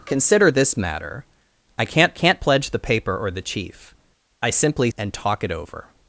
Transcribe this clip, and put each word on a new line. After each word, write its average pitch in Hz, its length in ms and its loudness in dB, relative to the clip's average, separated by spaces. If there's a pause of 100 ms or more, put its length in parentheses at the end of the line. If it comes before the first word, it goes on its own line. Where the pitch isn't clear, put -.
Consider 180 460 4
this 135 240 2
matter. 85 500 -6 (520)
I - 80 0
can't 165 300 2
can't 175 280 0
pledge 139 300 0
the - 100 -4
paper 110 380 -2
or 98 140 -4
the 92 100 -8
chief. - 540 -10 (460)
I 120 80 0
simply 135 460 0
and 104 160 -6
talk - 300 -4
it 98 80 -6
over." 82 380 -10 (200)